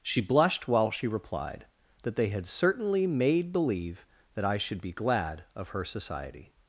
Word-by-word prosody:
She 125 Hz, -, +1 dB
blushed 150 Hz, -, +4 dB
while 110 Hz, -3 st, +4 dB
she 120 Hz, -, -2 dB
replied, 110 Hz, -1 st, -6 dB, 0.4 s
that -, -, -4 dB
they 115 Hz, -3 st, +2 dB
had 100 Hz, -3 st, -5 dB
certainly 190 Hz, -, +2 dB
made 165 Hz, +4 st, +2 dB
believe 95 Hz, -, -1 dB, 0.3 s
that 105 Hz, -, -3 dB
I 100 Hz, +1 st, +2 dB
should 100 Hz, -2 st, -3 dB
be 90 Hz, -, -7 dB
glad 90 Hz, -6 st, -1 dB
of -, -, -10 dB
her -, -, -4 dB
society. -, -, -8 dB
115 Hz, 170 wpm, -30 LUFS, 100-165 Hz, 0.4 s, blushed